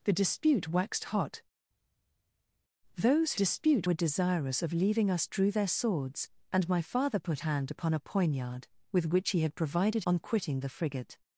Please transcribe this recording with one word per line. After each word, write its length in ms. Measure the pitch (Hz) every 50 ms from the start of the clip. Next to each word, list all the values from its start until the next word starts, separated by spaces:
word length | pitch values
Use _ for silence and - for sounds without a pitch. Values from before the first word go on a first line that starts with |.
| _
The 100 | 214 175
dispute 540 | 202 202 - - - - 311 294 190 -
waxed 360 | 160 165 180 190 - - - -
hot. 380 | - - 208 151 - - - _ _ _ _ _ _ _ _ _ _ _ _ _ _ _ _ _ _ _ _ _ _ _ _ _ _ _ _ _ - -
Those 400 | 180 175 233 285 320 330 - -
dispute 540 | - 196 185 - - - 311 302 214 -
were 100 | 180 175
desirous 680 | - 170 156 - - 180 180 180 170 143 131 127 -
of 100 | 175 147
leaving 380 | 165 170 185 202 208 226 214 196
us 160 | 180 170 -
drew 240 | - - - 190 202
their 160 | 196 220 202
swords, 640 | 185 - - - 226 190 147 135 131 139 - - - - - - _
and 160 | - 190 175 160
my 120 | 185 175
father 380 | 160 - - 247 277 277 - 190
put 220 | - - 156 -
hand 320 | - 160 151 143 139 127
upon 240 | - - - 160 160
a 60 | 151
poignard, 680 | _ - - 202 180 160 147 131 123 123 123 123 - _ - - - _
with 140 | - 185 160
which 240 | 156 165 185 190 -
he 100 | - 175
had 140 | 156 156 -
provided 500 | - 165 143 151 170 185 214 214 226 -
on 140 | 180 175 170
quitting 400 | - - - 208 - - 139 131
the 100 | 131 135
frigate. 500 | - - 170 147 - 131 120 - - _ _ _ _